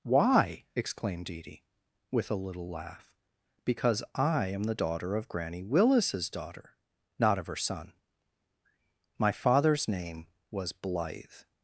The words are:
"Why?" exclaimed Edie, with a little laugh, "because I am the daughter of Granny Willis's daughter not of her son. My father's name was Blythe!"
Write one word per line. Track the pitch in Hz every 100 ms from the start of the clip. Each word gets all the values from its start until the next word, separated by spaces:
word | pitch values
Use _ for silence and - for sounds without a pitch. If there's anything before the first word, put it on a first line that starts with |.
"Why?" | 120 131 220 240 95 85 _
exclaimed | - - - 107 87 90
Edie, | 85 - 80 _ _ _ _ _
with | 123 -
a |
little | 101 95 90 87
laugh, | 82 82 82 _ _ _ _ _ _
"because | - 120 123 107 -
I | - 147 156 95
am | 98
the | 107
daughter | 113 82 82 90 104
of | -
Granny | 87 82 87
Willis's | 95 147 233 262 - 90 80
daughter | 87 80 - - _ _ _ _ -
not | 110 98
of | 87
her | 78
son. | - 90 80 _ _ _ _ _ _ _ _ _ _ _ _ _
My | 107
father's | - 123 131 156 147 -
name | 95 87 82 82 _ _
was | 101 90
Blythe!" | - 95 90 80 - - - _ _